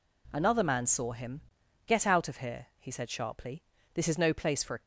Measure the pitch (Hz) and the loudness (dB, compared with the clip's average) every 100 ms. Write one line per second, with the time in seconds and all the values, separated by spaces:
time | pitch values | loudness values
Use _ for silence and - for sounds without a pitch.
0 | _ _ - 147 190 233 170 123 123 - | _ _ -8 0 2 4 2 2 2 2
1 | 120 117 120 135 - _ _ _ - 220 | 0 -6 -10 -10 -14 _ _ _ 0 2
2 | 208 180 160 - - 123 127 _ - - | 6 4 2 -6 -8 -8 -14 _ -12 -8
3 | 120 - 113 - 127 143 _ _ _ - | -6 -4 -6 -6 -10 -10 _ _ _ -2
4 | 165 156 165 - 165 139 - 120 | 0 4 2 2 0 0 -2 -6